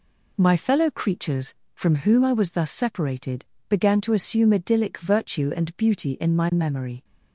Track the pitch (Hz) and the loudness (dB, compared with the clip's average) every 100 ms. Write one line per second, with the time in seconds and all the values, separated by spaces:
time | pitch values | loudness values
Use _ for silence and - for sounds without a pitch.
0 | _ _ _ - 180 175 - 285 320 - | _ _ _ 0 2 2 0 0 0 -2
1 | - 175 - 135 131 - _ - 175 147 | -4 -4 -4 -4 -4 -10 _ -4 0 2
2 | 170 240 262 233 185 180 160 - 240 - | 2 2 2 0 0 -2 -2 -2 -4 -2
3 | 147 131 - 127 - - _ 185 202 208 | -4 -4 -6 -8 -10 -20 _ 0 2 2
4 | 202 214 - 226 220 208 - 226 220 - | 0 0 0 2 4 2 2 0 0 -6
5 | 170 208 - - 143 160 165 - 220 208 | 0 0 0 -4 -2 -2 -6 -2 0 0
6 | 139 135 165 165 170 175 160 135 127 123 | -4 -2 0 0 0 0 0 -2 -6 -10
7 | _ _ _ | _ _ _